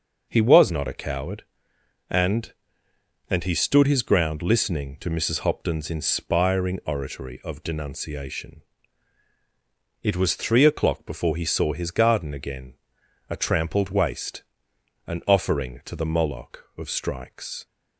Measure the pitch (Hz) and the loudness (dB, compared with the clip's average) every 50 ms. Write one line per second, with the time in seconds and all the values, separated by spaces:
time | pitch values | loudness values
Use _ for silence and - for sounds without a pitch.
0 | _ _ _ _ _ _ - 117 110 117 147 175 151 92 80 73 71 67 67 - | _ _ _ _ _ _ 2 2 6 8 8 8 8 6 2 -2 -2 -4 -6 -6
1 | - 78 69 67 67 80 104 104 _ _ _ _ _ _ _ _ _ _ _ _ | -6 -6 -4 -4 -4 -6 -8 -10 _ _ _ _ _ _ _ _ _ _ _ _
2 | _ _ - 90 90 92 104 117 117 - _ _ _ _ _ _ _ _ _ _ | _ _ 0 2 2 2 0 0 -2 -6 _ _ _ _ _ _ _ _ _ _
3 | _ _ _ _ _ _ 98 87 80 92 85 - - - - 143 143 139 101 - | _ _ _ _ _ _ -2 0 0 0 -2 -2 0 4 4 4 6 6 2 0
4 | - - 101 90 82 80 78 76 85 90 120 113 - - 85 73 69 69 67 - | 2 2 4 4 4 0 -2 -2 0 2 2 2 2 -2 -2 -4 -4 -6 -10 -8
5 | - 82 82 80 - - 80 - - 87 82 - _ 87 80 78 78 - 82 78 | -4 -4 -2 -2 -2 -4 -6 -2 -2 -2 -2 0 _ -2 -2 -2 -4 -4 -6 -4
6 | 73 - - - - _ 87 85 90 92 95 95 92 92 95 - _ - 76 69 | -2 -4 -4 -4 -2 _ 2 2 2 2 2 0 0 -2 -4 -4 _ -4 -4 -4
7 | 69 69 - - 67 64 62 - - 85 76 71 _ 87 80 78 73 71 71 - | -4 -6 -8 -10 -10 -10 -10 -10 -8 -10 -10 -6 _ -6 -4 -4 -4 -6 -6 -8
8 | - - 73 71 69 67 - - - - - 69 _ _ _ _ _ _ _ _ | -8 -8 -6 -8 -8 -8 -8 -10 -12 -12 -18 -20 _ _ _ _ _ _ _ _
9 | _ _ _ _ _ _ _ _ _ _ _ _ _ _ _ _ _ _ _ _ | _ _ _ _ _ _ _ _ _ _ _ _ _ _ _ _ _ _ _ _
10 | - 113 87 87 92 87 - - - - 113 127 143 151 147 - - 82 69 - | -2 -2 2 2 0 0 0 -4 -2 2 4 6 6 6 6 4 0 0 0 0
11 | _ - 85 - - 85 76 82 85 - - - 87 76 73 80 87 80 - - | _ -12 -6 -2 0 0 0 0 -2 -2 0 0 0 0 0 -2 -4 -4 0 2
12 | 110 117 117 101 82 76 71 69 - 71 67 65 65 65 - _ _ _ _ _ | 2 2 2 0 -2 -6 -8 -6 -8 -8 -10 -10 -12 -14 -18 _ _ _ _ _
13 | _ _ _ _ _ _ 85 - - - 92 80 82 82 - 104 98 - 95 98 | _ _ _ _ _ _ -6 -6 -2 0 0 0 0 0 0 0 0 2 2 0
14 | 87 67 62 - - - - - _ _ _ _ _ _ _ _ _ _ _ _ | 2 0 -2 -6 -10 -10 -12 -14 _ _ _ _ _ _ _ _ _ _ _ _
15 | _ - 90 82 - - 101 92 - - 82 71 67 64 64 65 _ - - 73 | _ -8 -8 -2 4 4 4 4 4 0 0 0 0 -6 -10 -14 _ -10 -6 -4
16 | 80 78 80 82 80 76 67 58 58 _ - - - _ _ - 80 - - - | -2 0 2 0 0 0 -2 -8 -12 _ -18 -20 -20 _ _ -12 -10 -8 -8 -4
17 | - - 69 65 64 - _ - - - - - - _ _ _ _ _ _ | -4 -4 -6 -6 -10 -14 _ -16 -14 -12 -12 -14 -16 _ _ _ _ _ _